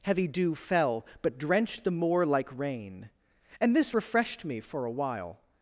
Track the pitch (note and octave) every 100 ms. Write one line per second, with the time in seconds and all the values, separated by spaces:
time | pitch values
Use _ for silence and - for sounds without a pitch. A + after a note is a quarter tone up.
0 | G3 F#3 F3 C3+ F3+ D3+ - F3 C#3+ A2+
1 | - - E3 B2 D3+ F#3+ A3+ - F#3+ E3+
2 | E3+ F3 D#3+ C#3 C3 C3 C#3+ B2 G2+ F#2+
3 | G#2+ _ _ _ _ - A#3 C4+ C#4+ A3+
4 | - A#3 A3+ - E3 A#2 - D3 A#2+ B2
5 | C#3+ A2+ F2 - _ _